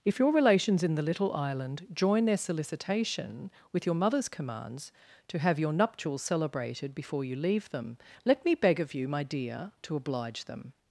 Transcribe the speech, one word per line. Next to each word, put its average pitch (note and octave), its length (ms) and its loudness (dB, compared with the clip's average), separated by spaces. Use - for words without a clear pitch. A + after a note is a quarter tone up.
If G3+ 140 2
your C#4 160 4
relations G#3 480 6
in D#3+ 140 2
the D3+ 80 0
little F3 320 0
island C#3 580 -4
join G3+ 320 2
their G#3+ 120 2
solicitation F3 1120 -4
with F3 140 -2
your F3 80 2
mother's A3 340 2
commands, B2 640 -8
to - 100 -6
have D#3 220 2
your D#3 120 2
nuptials D#3+ 520 0
celebrated C#3 720 -2
before C#3+ 280 -4
you B2+ 120 -4
leave F#3 340 -2
them, A#2 300 -8
let C4+ 180 4
me E4+ 120 4
beg F3+ 240 4
of D#3 160 -4
you, C3 120 -2
my C#3+ 140 -2
dear, C3+ 520 -6
to D#3 120 -4
oblige B2 500 -4
them. - 280 -12